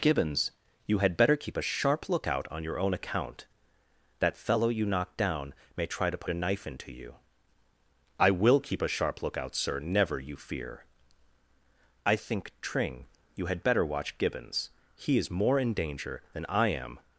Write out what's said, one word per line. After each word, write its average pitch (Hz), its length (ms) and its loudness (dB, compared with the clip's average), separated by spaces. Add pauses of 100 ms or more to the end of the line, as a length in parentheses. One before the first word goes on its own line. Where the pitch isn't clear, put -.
"Gibbons, 90 480 2 (380)
you 104 100 2
had 95 180 2
better 123 200 6
keep - 200 -10
a - 120 -2
sharp - 420 -2
lookout 78 400 -2
on 80 140 -6
your 80 160 -4
own 95 120 2
account. 87 540 -4 (720)
That 87 180 2
fellow 113 340 0
you 110 180 0
knocked 92 300 -2
down 78 360 -2 (240)
may 85 80 0
try 90 240 -2
to - 80 -4
put - 140 -6
a 85 100 -2
knife 92 260 -2
into 65 280 -10
you." 62 240 -14 (1000)
"I 98 140 8
will 113 300 6
keep - 200 -2
a 85 60 2
sharp - 340 -2
lookout, 71 340 -4
sir, 69 260 -2
never 85 360 2
you 69 200 -8
fear." 60 480 -10 (1200)
"I 104 120 4
think, - 340 -6 (100)
Tring, 69 460 -4 (300)
you 92 80 -2
had 90 180 -2
better 117 220 4
watch 73 320 -4
Gibbons; 64 540 -2 (260)
he 139 200 0
is 92 140 0
more 113 300 4
in 120 120 0
danger 73 500 -4 (100)
than 80 140 -6
I 110 240 2
am. 62 280 -6 (200)